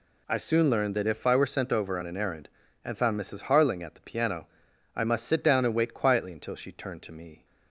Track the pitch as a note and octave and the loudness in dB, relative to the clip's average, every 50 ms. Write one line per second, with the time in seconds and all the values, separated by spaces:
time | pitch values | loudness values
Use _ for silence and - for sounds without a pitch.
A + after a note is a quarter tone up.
0 | _ _ _ _ _ - A2+ A2 - - D#3+ E3 E3 D3 A#2+ G#2+ G#2 G#2 F#2+ G#2 | _ _ _ _ _ -4 -4 -4 0 2 4 4 4 4 4 2 0 0 0 0
1 | G2 G#2+ G#2+ - - B2+ B2+ C3+ C#3 B2+ - C#3 B2 C3 B2 A2 G2+ F#2+ F#2 F2+ | 0 0 -2 0 2 2 4 4 2 0 0 -4 -2 0 0 0 0 -2 -4 -4
2 | E2 E2+ F2 F#2+ G#2+ G2 E2 D#2 D2+ - _ _ _ _ _ _ _ C3 A2+ - | -4 -6 -4 -4 -4 -4 -4 -6 -12 -18 _ _ _ _ _ _ _ -10 -2 0
3 | B2+ A2+ G#2+ G#2 G2 - - G2 - - C3+ D3+ D#3 C3 F#2+ F2 E2+ D2+ _ - | 0 0 0 -2 -4 -6 -8 -10 -2 2 4 4 4 4 0 -4 -8 -12 _ -16
4 | _ - - A2+ A#2+ A2 F#2 E2 - _ _ _ _ _ _ _ _ _ _ - | _ -8 -4 -2 -2 -2 -2 -4 -8 _ _ _ _ _ _ _ _ _ _ -2
5 | A2+ A2+ A#2+ A#2 - - D#3+ D3+ - D#3 C3+ C3 B2+ A#2+ A2 A#2 A#2 A#2 - - | 0 0 0 0 2 -2 -2 2 4 4 4 4 4 2 2 2 0 -2 -2 0
6 | - C3+ B2+ A#2 E2 F#2 E2+ D2+ - - F#2 - - F#2+ F2+ - - G2 F2 D#2 | 2 4 4 4 0 -4 -12 -10 -8 -8 -8 -8 -10 -14 -14 -10 -10 -10 -10 -10
7 | - - E2 D#2+ E2 E2 D#2 - _ _ _ _ _ _ | -12 -14 -14 -14 -14 -14 -16 -20 _ _ _ _ _ _